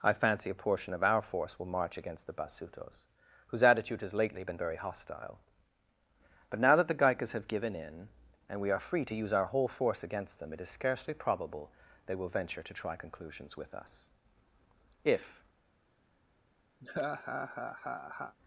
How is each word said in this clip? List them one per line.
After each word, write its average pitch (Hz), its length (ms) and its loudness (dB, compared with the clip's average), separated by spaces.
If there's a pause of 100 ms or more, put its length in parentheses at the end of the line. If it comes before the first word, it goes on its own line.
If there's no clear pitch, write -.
I 104 100 6
fancy 107 360 2
a 98 60 -2
portion 98 380 0
of 87 100 0
our 107 180 6
force - 380 -4
will 92 80 -6
march 90 300 -2
against 82 280 -8
the - 80 -10
Basutos, - 720 -10 (420)
whose 117 160 2
attitude 120 380 6
has 101 140 -4
lately 104 280 2
been 90 140 -6
very 82 200 -2
hostile; 82 600 -8 (1120)
but 107 100 -4
now 131 160 10
that 170 120 4
the 175 80 0
Gaikas 127 380 4
have 110 140 -4
given 107 280 -2
in, 80 320 -10 (420)
and 101 120 -4
we 101 100 2
are 95 80 4
free 165 260 0
to - 80 -4
use 107 180 0
our 98 140 6
whole 131 220 2
force 120 360 0
against 101 360 -6
them, 78 140 -8
it 92 80 -10
is 90 100 -8
scarcely 131 420 -2
probable 78 560 -2 (380)
they 95 80 -2
will 92 140 -4
venture 85 340 -2
to - 100 -12
try 82 220 -6
conclusions 80 640 -12
with 73 160 -10
us. - 360 -14 (960)
If - 400 2 (3000)